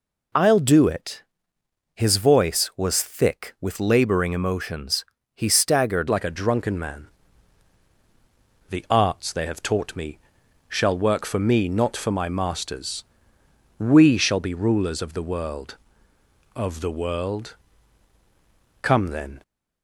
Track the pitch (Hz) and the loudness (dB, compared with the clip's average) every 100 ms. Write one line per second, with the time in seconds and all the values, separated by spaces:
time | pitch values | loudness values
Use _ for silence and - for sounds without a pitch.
0 | _ _ _ 143 196 220 131 151 107 82 | _ _ _ 2 6 6 6 6 6 2
1 | - - _ _ _ _ _ _ _ - | -10 -16 _ _ _ _ _ _ _ -2
2 | 113 98 117 143 85 - - - 92 - | 0 2 4 4 4 -2 -6 -4 -2 -2
3 | - - 120 - - _ 95 - 101 120 | -6 0 0 0 -16 _ -8 -4 2 2
4 | 120 92 87 87 92 92 - 78 69 - | 4 2 0 -2 -2 -4 -6 -10 -6 -8
5 | - _ _ _ 110 - - 147 123 92 | -8 _ _ _ 0 0 2 0 2 -2
6 | 82 104 85 82 101 120 107 95 80 71 | 0 -2 -4 -4 -2 0 -2 -6 -6 -10
7 | 73 _ _ _ _ _ _ _ _ _ | -20 _ _ _ _ _ _ _ _ _
8 | _ _ _ _ _ _ _ 92 - 113 | _ _ _ _ _ _ _ -10 0 2
9 | 98 - - 90 80 82 - 107 - - | 2 0 -8 -6 -6 -8 -2 -2 -2 -8
10 | 78 - _ _ _ _ _ - 104 90 | -10 -12 _ _ _ _ _ -2 0 2
11 | 107 104 - 101 104 117 92 95 120 - | 0 0 -2 -2 2 2 2 0 -2 -2
12 | - 98 87 92 92 85 - 67 - - | -4 -4 -4 -4 -4 -6 -10 -12 -12 -14
13 | _ _ _ _ _ _ _ _ 110 147 | _ _ _ _ _ _ _ _ 6 8
14 | 156 113 - 98 92 87 110 110 90 80 | 8 4 0 -2 -4 -2 0 0 -2 -4
15 | 85 85 82 90 80 73 69 - _ _ | -8 -8 -6 -6 -6 -10 -14 -20 _ _
16 | _ _ _ _ _ - 98 80 87 80 | _ _ _ _ _ -8 -6 -6 -8 -6
17 | 87 85 92 104 104 - _ _ _ _ | -4 -4 -4 -6 -10 -20 _ _ _ _
18 | _ _ _ _ _ _ _ _ - 127 | _ _ _ _ _ _ _ _ 0 2
19 | 90 73 71 69 _ _ _ _ | 2 -6 -10 -16 _ _ _ _